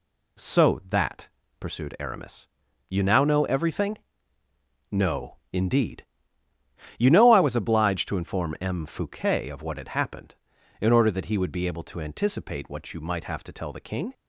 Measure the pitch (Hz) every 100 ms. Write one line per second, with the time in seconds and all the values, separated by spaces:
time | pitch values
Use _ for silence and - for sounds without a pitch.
0 | _ _ _ - - 175 147 76 - 101
1 | 80 - - _ _ _ 82 - 76 -
2 | 69 52 50 - - _ _ _ _ 95
3 | 98 113 143 147 - 135 165 - 202 214
4 | _ _ _ _ _ _ _ _ _ 101
5 | 92 69 62 - _ 90 92 139 92 -
6 | - _ _ _ _ _ _ _ - -
7 | 123 170 240 214 151 113 101 110 104 95
8 | - 98 82 95 85 76 95 90 78 -
9 | 82 - 202 123 62 73 80 - - 143
10 | 139 - - - _ _ _ _ 113 120
11 | 110 92 90 104 90 87 90 82 - 85
12 | 78 - 208 - - 76 71 76 - 82
13 | 80 87 - 80 - - 78 69 - 110
14 | 214 -